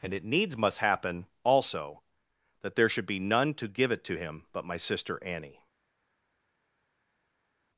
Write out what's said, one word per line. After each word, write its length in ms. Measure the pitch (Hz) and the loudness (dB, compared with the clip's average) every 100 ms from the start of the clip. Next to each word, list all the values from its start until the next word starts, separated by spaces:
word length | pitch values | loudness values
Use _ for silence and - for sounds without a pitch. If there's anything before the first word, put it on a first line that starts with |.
And 120 | 95 | -4
it 100 | 95 | -6
needs 340 | 98 156 208 117 | 0 0 0 2
must 220 | 104 - | 2 4
happen 480 | 107 92 92 87 87 _ | 2 2 0 -4 -10 _
also 580 | 123 135 - 82 73 76 _ _ _ _ _ _ | 4 4 4 -6 -8 -12 _ _ _ _ _ _
that 140 | 101 | -4
there 140 | - 113 | 4 4
should 160 | - | 4
be 140 | 95 98 | -2 -4
none 340 | 95 117 147 | 2 2 2
to 120 | 143 110 | -2 -8
give 240 | 95 127 | 0 0
it 120 | 107 | 0
to 100 | - | -4
him 300 | 107 82 78 - | -6 -6 -10 -10
but 120 | 92 | -8
my 120 | 80 85 | -6 -4
sister 460 | - 101 - 85 | -2 -2 -4 -6
Annie. 380 | 92 85 71 - _ _ _ _ _ _ _ _ _ _ _ _ _ _ _ _ _ _ _ _ _ | -6 -8 -10 -18 _ _ _ _ _ _ _ _ _ _ _ _ _ _ _ _ _ _ _ _ _